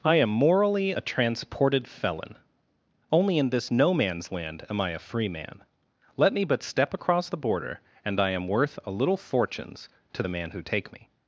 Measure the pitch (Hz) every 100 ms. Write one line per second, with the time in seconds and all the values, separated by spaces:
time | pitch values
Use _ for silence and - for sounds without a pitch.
0 | 156 165 113 110 147 185 208 202 196 185
1 | - - 117 117 - - 139 135 117 -
2 | 98 80 - - _ _ _ _ _ _
3 | _ 160 196 165 131 123 - 120 156 175
4 | 98 85 - 90 80 78 - 104 95 82
5 | - 117 107 82 - - - _ _ _
6 | _ - 170 208 175 131 - - 139 -
7 | - 175 175 165 131 92 73 - _ _
8 | 104 98 98 92 90 104 143 - - 98
9 | 143 190 - 127 110 - 60 - - _
10 | _ - 92 87 82 95 - 104 - -
11 | - _